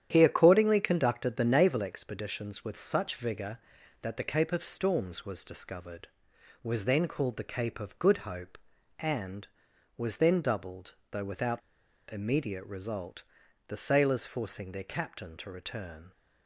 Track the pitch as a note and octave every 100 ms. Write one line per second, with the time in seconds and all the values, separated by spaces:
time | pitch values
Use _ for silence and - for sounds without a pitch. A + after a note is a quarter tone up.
0 | _ E3 D#3+ - E3 F#3+ G#3+ G#3 - F3
1 | B2+ - B2+ A2+ A#2 C3 F3+ B2+ G2 -
2 | - G2+ G#2 - G#2 G2 A2 - - E3
3 | G3+ - A#2+ G#2 G2+ B2 _ - - _
4 | A#2 - - D#3 D#3+ F3 - - F#3+ E3+
5 | F#2 E2+ - F#2 - - - F2+ F2 E2+
6 | - _ _ _ - - A#2 A#2 G2+ C#3
7 | E3+ - C3 A2+ - - A#2 - G#2 -
8 | F#3 G3+ G#2+ F2+ F2+ - - _ _ -
9 | D#3 C3+ F#2+ G2 - _ _ _ _ -
10 | A#2 - D#3+ F3+ C#3 G#2 F#2 F#2 F2+ _
11 | _ G2+ G2 F#2+ B2 A#2 _ _ _ _
12 | - G#2 G#2 D3 A2+ F#2+ G2 F#2+ G2+ G#2
13 | F2 - _ _ _ _ _ G#2 - C#3+
14 | C#3 B2+ - B2+ A2 - F#2 F#2+ F#2+ D#3
15 | D#3 - F2+ D#2+ - F#2 - A2+ F2+ D#2+
16 | F2+ _ _ _